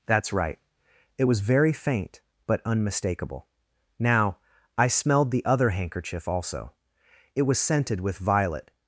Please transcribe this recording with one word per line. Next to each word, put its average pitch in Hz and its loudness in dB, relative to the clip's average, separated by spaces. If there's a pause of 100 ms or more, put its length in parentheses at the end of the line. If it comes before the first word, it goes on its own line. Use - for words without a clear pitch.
"That's 107 0
right. 85 -2 (600)
It 131 2
was 123 2
very 135 2
faint, - -4 (260)
but 110 0
unmistakable. 98 -4 (520)
Now, 113 2 (400)
I 123 4
smelled 139 2
the 127 -2
other 123 2
handkerchief 87 -6
also. 82 -6 (640)
It 143 0
was 135 2
scented 135 0
with 95 -4
violet 95 0 (160)